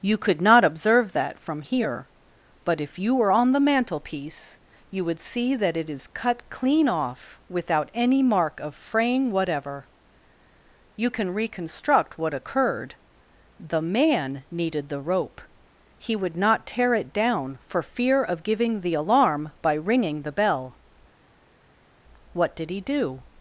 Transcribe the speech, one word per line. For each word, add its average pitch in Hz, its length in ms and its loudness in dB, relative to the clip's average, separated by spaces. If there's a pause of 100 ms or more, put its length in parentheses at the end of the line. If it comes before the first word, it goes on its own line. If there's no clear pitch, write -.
You 208 140 2
could 165 240 0
not 214 240 8
observe 208 480 2
that 143 260 -2
from 151 220 -8
here, 139 480 -4 (560)
but 156 160 0
if 143 160 -8
you 208 180 0
were 220 160 4
on 240 220 4
the 277 80 2
mantelpiece 180 960 -2 (340)
you 190 120 -2
would 165 160 -2
see 247 360 -2
that 185 200 0
it 160 140 -4
is 139 180 -8
cut - 420 -4
clean 285 380 2
off 143 600 -4
without 170 460 0
any 254 300 2
mark 190 360 2
of 147 140 -8
fraying 247 560 0
whatever. 147 580 -2 (1080)
You 240 160 0
can 185 220 -2
reconstruct 214 840 0
what 160 160 -2
occurred. 135 640 -2 (640)
The 160 220 -2
man 165 680 0
needed 160 400 -4
the 143 120 -6
rope. 170 400 -4 (560)
He - 180 -2
would 180 200 -4
not 208 300 2
tear 247 280 0
it 147 200 -2
down 180 480 -2
for 175 220 -2
fear 254 400 0
of 165 180 -4
giving 220 380 -2
the 170 140 -2
alarm 156 580 2 (100)
by 156 120 2
ringing 160 500 0
the 147 80 -6
bell. 143 480 -2 (1500)
What 175 240 -2
did 160 120 -6
he 190 120 -6
do? 185 420 -4 (180)